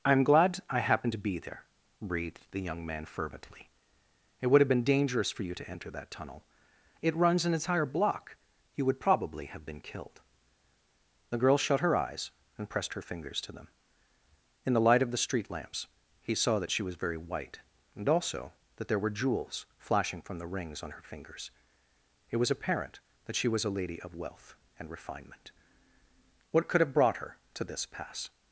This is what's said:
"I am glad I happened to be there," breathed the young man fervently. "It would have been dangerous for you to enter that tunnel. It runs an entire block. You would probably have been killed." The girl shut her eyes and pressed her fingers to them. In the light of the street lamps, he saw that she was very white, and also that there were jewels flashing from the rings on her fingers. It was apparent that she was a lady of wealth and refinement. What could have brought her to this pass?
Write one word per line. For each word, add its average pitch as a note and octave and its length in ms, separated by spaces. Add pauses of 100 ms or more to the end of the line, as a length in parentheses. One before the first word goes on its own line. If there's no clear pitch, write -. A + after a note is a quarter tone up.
"I C#3 100
am C3+ 100
glad D#3+ 440
I B2+ 120
happened A#2 340
to A2 60
be F#2+ 220
there," - 260 (340)
breathed E2+ 520
the G2 100
young E2+ 240
man D#2+ 180
fervently. - 680 (720)
"It B2+ 60
would C#3 160
have C3+ 60
been B2 160
dangerous C3+ 460
for - 120
you F2+ 120
to - 160
enter F#2 200
that D2 200
tunnel. D2+ 360 (560)
It E3 120
runs E3+ 300
an E3+ 80
entire E3 320
block. D#3+ 540 (380)
You C3+ 100
would C3 120
probably E2+ 480
have D#2 200
been D2+ 160
killed." - 400 (1040)
The B2 80
girl C3 220
shut C#3 240
her D#3 160
eyes C2+ 320 (260)
and G#2 140
pressed - 240
her G2 80
fingers E2 400
to - 120
them. - 180 (920)
In C3 80
the A#2 80
light A#2+ 220
of B2 80
the A#2+ 80
street - 320
lamps, - 380 (340)
he A2+ 140
saw A2 240
that F2 100
she - 140
was F#2 100
very E2+ 240
white, E2+ 440 (340)
and G#2 120
also C#3+ 440 (240)
that - 100
there G#2+ 140
were G#2 100
jewels G#2 560 (120)
flashing F#2+ 440
from F2 160
the E2+ 80
rings F2 380
on D2+ 80
her - 100
fingers. - 480 (800)
It A#2+ 60
was A#2+ 160
apparent C3 480 (240)
that - 120
she - 120
was A2 160
a G2+ 120
lady F2 260
of E2+ 120
wealth - 400 (240)
and D#2 120
refinement. - 600 (1000)
What - 160
could E3 140
have C#3 120
brought B2+ 220
her - 220 (160)
to - 100
this E2+ 200
pass? - 460 (220)